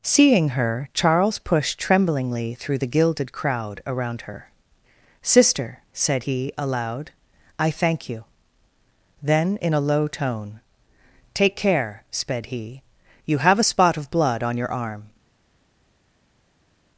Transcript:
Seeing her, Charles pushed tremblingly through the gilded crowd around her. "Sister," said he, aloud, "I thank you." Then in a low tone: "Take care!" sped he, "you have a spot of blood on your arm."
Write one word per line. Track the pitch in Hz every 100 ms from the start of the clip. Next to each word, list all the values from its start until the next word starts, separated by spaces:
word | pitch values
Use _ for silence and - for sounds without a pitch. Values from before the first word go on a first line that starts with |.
Seeing | - - 285 220 151
her, | 127 117 113 147
Charles | - 170 165 208 -
pushed | - 156 - -
tremblingly | - 190 185 143 127 120 117
through | 120 - 135
the | 127
gilded | 143 165 156 131
crowd | - 147 123 107 101
around | - 127 123 117
her. | - 104 - _ _ _ _ _ _ _
"Sister," | - 247 247 - 117 120 _
said | - - 131
he, | 139 127 135 -
aloud, | 139 127 113 120 156 _ _ _ _ -
"I | 160
thank | - 170 165 -
you." | 113 - _ _ _ _ _ _ _ _ _
Then | 143 156 170 202
in | 165
a | 151
low | 143 147 151
tone: | - 139 110 104 110 _ _ _ _ _ _ _
"Take | - 202 -
care!" | 202 165 110 104 _
sped | - - 123 110
he, | 123 110 131 _ _ _ _ -
"you | 147
have | 160 202
a |
spot | 220 - 180 156
of | 139
blood | 170 143 117
on | 120 120
your | 123
arm." | 123 117 107 107 _ _ _ _ _ _ _ _ _ _ _ _ _ _ _ _ _ _